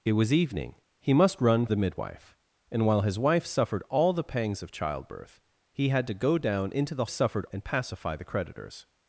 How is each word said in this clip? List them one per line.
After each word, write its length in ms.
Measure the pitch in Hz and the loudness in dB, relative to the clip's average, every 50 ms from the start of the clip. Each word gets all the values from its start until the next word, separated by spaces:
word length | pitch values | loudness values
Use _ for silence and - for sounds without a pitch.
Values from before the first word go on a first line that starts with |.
| _ | _
It 100 | 113 107 | 2 2
was 200 | 107 113 107 139 | 2 4 4 4
evening. 420 | 165 180 135 107 78 64 120 - _ _ _ _ _ | 2 2 0 -2 -6 -6 -6 -12 _ _ _ _ _
He 140 | _ - 135 | _ 4 6
must 280 | 143 185 185 - - | 6 6 4 4 2
run 260 | 127 117 113 113 120 | 4 4 4 4 2
the 100 | 110 110 | 2 2
midwife. 600 | 101 101 92 - - 52 50 50 - - - _ _ _ _ _ _ _ _ | 2 2 0 -2 -4 -8 -8 -10 -16 -20 -20 _ _ _ _ _ _ _ _
And 140 | - 113 110 | -2 0 2
while 160 | 110 107 104 | 4 4 4
his 180 | 98 107 92 107 | 2 0 0 0
wife 280 | 123 147 165 170 - | 2 2 2 2 0
suffered 360 | - - - 117 - 113 95 - _ | 0 0 0 0 0 -2 -6 -4 _
all 240 | - 143 160 185 180 | 0 2 2 2 2
the 100 | 170 151 | -2 -4
pangs 380 | - - 123 113 107 101 - | -4 -4 -2 -2 -2 -2 -4
of 100 | 92 85 | -8 -14
childbirth, 680 | - - 85 76 76 67 67 - 50 50 - - - _ _ _ _ _ _ _ _ | -8 -6 -4 -4 -4 -6 -8 -12 -14 -16 -16 -18 -20 _ _ _ _ _ _ _ _
he 160 | - 139 135 | -2 0 0
had 180 | 135 131 123 | 0 0 0
to 60 | 120 101 | -2 -4
go 240 | 98 120 139 165 | -2 0 0 0
down 340 | 165 135 110 101 98 98 98 - | 2 0 0 0 0 -2 -2 -2
into 200 | 139 143 143 151 | -2 -2 -2 -2
the 120 | 127 120 - | -4 -4 -6
suffered 360 | - - 127 117 - 107 90 - | 0 0 0 0 0 -4 -6 -4
and 120 | - 98 | -10 -10
pacify 540 | - - - 131 123 - 95 - - 85 78 | -6 -4 -4 -4 -4 -6 -12 -8 -6 -6 -6
the 80 | 76 90 | -6 -8
creditors. 600 | - - 104 87 - - 52 50 52 - - - _ _ _ _ | -4 -4 -4 -4 -4 -10 -16 -16 -16 -16 -20 -20 _ _ _ _